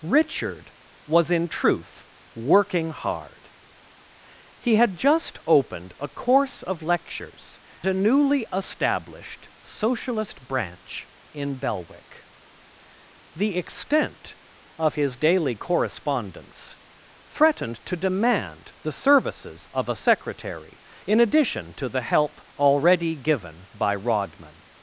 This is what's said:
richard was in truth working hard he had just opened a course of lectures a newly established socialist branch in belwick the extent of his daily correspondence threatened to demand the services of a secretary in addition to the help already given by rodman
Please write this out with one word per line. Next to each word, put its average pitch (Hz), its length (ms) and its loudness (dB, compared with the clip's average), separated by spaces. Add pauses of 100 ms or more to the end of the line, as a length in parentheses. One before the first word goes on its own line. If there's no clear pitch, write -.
richard 156 680 -2 (340)
was 156 240 4
in 170 180 2
truth - 580 -2 (280)
working 165 580 2
hard 85 580 -8 (1080)
he 233 160 4
had 208 200 4
just 294 500 0
opened 92 540 2
a 143 80 -6
course 262 560 0
of 165 200 -6
lectures - 760 -6 (280)
a 190 80 2
newly 269 580 2
established 92 960 -4 (140)
socialist 220 840 -4
branch 95 600 -6 (240)
in 143 260 -4
belwick 95 680 -8 (1080)
the 180 220 -2
extent - 800 -4 (400)
of 160 200 0
his 139 200 0
daily 156 380 2
correspondence 113 1200 -4 (480)
threatened 147 600 0
to 180 120 -4
demand 180 760 -2 (100)
the 151 100 -4
services 123 800 0
of 123 160 -2
a 117 80 -2
secretary 95 840 -2 (260)
in 214 140 2
addition 214 540 2
to 131 140 -4
the 123 120 -2
help 151 400 0 (160)
already 156 580 4
given 98 580 -4
by 104 220 0
rodman 98 680 -4 (200)